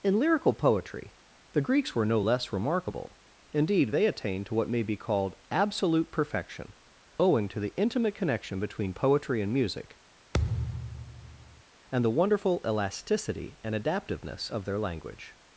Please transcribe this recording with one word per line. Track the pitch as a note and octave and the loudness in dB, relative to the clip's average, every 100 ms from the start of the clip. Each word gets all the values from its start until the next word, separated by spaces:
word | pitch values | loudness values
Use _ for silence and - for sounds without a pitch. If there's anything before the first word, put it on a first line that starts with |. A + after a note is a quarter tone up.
In | - G3+ | 4 4
lyrical | D#4 E4 - | 4 4 2
poetry | A2+ C#3+ G#2 - - - - - - - | 4 4 2 -2 -12 -12 -20 -20 -20 -2
the | D3+ | 0
Greeks | C#3 C4+ C4+ | 2 2 2
were | - G#2+ | 0 2
no | A2+ | 4
less | G2+ B2 - | 2 0 0
remarkable; | G2 A#2 F3+ - D2 G1+ - - - - | -2 0 -2 -2 -8 -10 -16 -20 -20 -4
indeed | D3+ D#3+ G3+ A#2+ | 0 2 4 4
they | C#3+ G#3+ | 4 2
attained | - G#2+ F#2+ G2+ | 0 -4 -4 0
to | |
what | A2 A2 | 0 0
may | A#2+ | 0
be | G#2+ G#2 | 0 -4
called | - G2+ F#2+ - - | 0 0 0 -6 -4
absolute | D3 G#3 - F#3 D#3+ E3 | 0 0 0 2 2 0
perfection, | - D3 F#2+ - - - - - - - - | -2 -2 -2 -6 -12 -14 -16 -20 -20 -12 0
owing | F#3 C3 G2+ | 4 4 2
to | G#2+ | -2
the | G2+ - | -4 0
intimate | A3 B3+ A3+ | 0 2 -2
connection | - E3+ A2+ - G2 | 0 -2 0 -2 -4
between | G2+ - G2 | -4 -2 -4
poetry | F2+ C3+ C#3+ - A#2+ | 2 4 4 2 -2
and | G2+ | 0
music, | C3 G#2 - - - - - - - - - - - - - - - - - - - - - - | 0 0 -2 -12 -18 -20 -20 -2 0 0 -2 -4 -6 -10 -12 -14 -16 -20 -20 -20 -20 -20 -20 -4
and | B2+ | 0
the | A#2 B2 | 2 2
wonderful | G3 G3+ F#3+ F3 | 2 2 2 0
elasticity | - G#2+ G2 - - - - F2+ - - | 0 0 -2 -6 -2 -2 -2 -6 -8 -8
and | A2 | -4
adaptiveness | G#2+ C3+ F#3+ - - D#2+ - - | -2 0 -2 -4 -6 -6 -8 -6
of | A2 G2 | -6 -4
their | G2+ | -2
language. | G2+ D#2+ - - - - - | -2 -4 -10 -14 -18 -20 -20